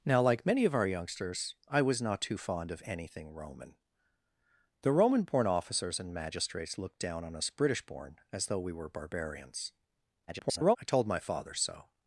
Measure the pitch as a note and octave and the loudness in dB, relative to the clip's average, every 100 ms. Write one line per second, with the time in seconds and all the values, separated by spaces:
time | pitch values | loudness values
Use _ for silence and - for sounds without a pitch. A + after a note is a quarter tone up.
0 | - B2+ B2+ A#2 - C4 A3+ C#3 G2 F#2 | 4 6 6 4 2 2 2 4 2 0
1 | F2 - F#2 F2+ - - _ D3 C3+ A#2+ | -4 -8 -6 -6 -8 -10 _ 2 2 2
2 | A#2 G2 - G#2 - F2 E2+ E2+ - E2+ | 0 -2 -2 -4 -2 -4 -4 -8 -6 -8
3 | E2 - D#2 D#2 D2+ C2 B1 - _ _ | -8 -12 -12 -12 -12 -12 -16 -20 _ _
4 | _ _ _ _ _ _ _ _ C3+ D3 | _ _ _ _ _ _ _ _ 2 6
5 | A#3 C4 F#3 C3+ G#2+ F2 - F2 F#2 E2+ | 6 6 4 4 4 2 2 -4 -2 -6
6 | F#2 F2 D#2+ E2 - F2+ D#2+ - F#2 _ | -6 -6 -6 -4 -4 -4 -8 -6 -8 _
7 | F2+ E2+ E2+ D#2+ - - C#3+ B2 - C2 | -4 -4 -6 -6 -6 0 0 0 -4 -14
8 | C#2+ D#2 _ G2 - G2+ F2+ E2 D#2 D#2 | -14 -16 _ -6 -2 -2 -2 -6 -8 -8
9 | D2+ F2+ D#2+ C#2+ C2 - - _ _ _ | -6 -4 -4 -6 -12 -10 -10 _ _ _
10 | _ _ - - - - E3+ A#3+ - C3 | _ _ -12 -4 -4 2 4 4 4 2
11 | G#2+ F2 - D#2+ - - - - - _ | 4 0 0 -4 -4 -4 -4 -6 -18 _